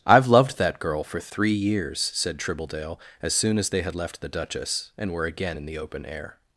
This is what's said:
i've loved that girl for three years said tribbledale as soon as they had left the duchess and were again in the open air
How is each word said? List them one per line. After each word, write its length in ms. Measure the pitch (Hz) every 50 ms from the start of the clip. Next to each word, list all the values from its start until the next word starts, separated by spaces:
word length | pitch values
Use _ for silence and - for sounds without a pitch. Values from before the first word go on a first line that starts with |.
| _
i've 240 | - 110 131 131
loved 300 | 123 117 120 135 139 -
that 220 | - 95 85 - -
girl 240 | - 82 76 76 76
for 160 | - - 85
three 340 | - - - - 104 107 107
years 560 | 104 101 101 107 101 85 67 82 - - - -
said 240 | - - 90 82 73
tribbledale 580 | - - 85 73 80 76 - 78 78 80 87 - - - - _
as 140 | - 82 -
soon 240 | - - 110 110 107
as 100 | 95 -
they 140 | - 92 87
had 120 | 90 82
left 280 | 87 85 82 - -
the 80 | - 71
duchess 640 | - 85 78 - - - - - - - - - _
and 160 | - 107 95
were 140 | 85 85 82
again 320 | 82 80 - 95 90 80
in 100 | 76 73
the 120 | 76 78 78
open 280 | 78 76 - 73 71
air 320 | 69 78 76 80 - - _ _ _ _